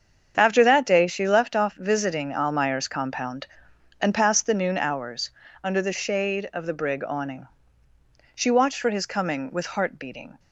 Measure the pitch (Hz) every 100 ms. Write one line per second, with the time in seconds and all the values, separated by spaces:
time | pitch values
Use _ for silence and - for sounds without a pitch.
0 | _ _ _ - 220 233 233 277 254 180
1 | 175 - 196 208 240 220 208 - 190 214
2 | 208 160 143 131 147 147 135 135 - 143
3 | 131 131 127 127 - - - _ _ _
4 | 202 208 214 214 - 208 185 185 147 139
5 | 120 117 - _ - - 190 190 190 185
6 | - 202 196 196 202 180 165 156 151 139
7 | - 143 139 131 131 _ _ _ _ _
8 | _ _ _ - 247 240 269 269 240 208
9 | - 208 180 139 135 175 - - 190 -
10 | 135 120 - - _